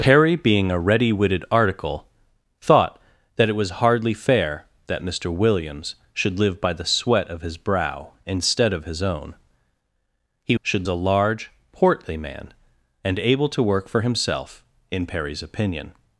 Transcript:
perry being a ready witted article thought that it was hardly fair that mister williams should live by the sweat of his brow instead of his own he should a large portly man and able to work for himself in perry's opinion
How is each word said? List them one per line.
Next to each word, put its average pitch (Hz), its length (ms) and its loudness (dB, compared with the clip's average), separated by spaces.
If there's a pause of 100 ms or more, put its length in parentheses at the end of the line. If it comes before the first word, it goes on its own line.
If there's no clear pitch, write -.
perry 156 340 6
being 101 360 2
a 90 80 0
ready 110 340 2
witted 95 380 0
article 92 560 -2 (520)
thought 127 380 4 (380)
that 110 140 2
it 107 60 -2
was 98 260 -4
hardly 117 340 2
fair 82 500 0 (220)
that 87 160 -6
mister 87 260 -6
williams 85 640 -2 (180)
should 95 280 -4
live 101 200 0
by 90 140 -2
the 82 140 -8
sweat 113 420 0
of 82 140 -10
his 82 120 -8
brow 78 580 -4 (120)
instead 95 480 0
of 80 120 -6
his 85 180 -6
own 85 320 -6 (1040)
he 120 180 2
should 92 280 -2
a 90 160 -2
large 101 480 2 (220)
portly 180 420 0
man 76 380 -12 (500)
and 95 160 0
able 135 300 2
to 139 120 -2
work 98 280 0
for 113 100 0
himself 104 640 -4 (260)
in 92 160 -4
perry's 76 360 -6
opinion 82 500 -6 (280)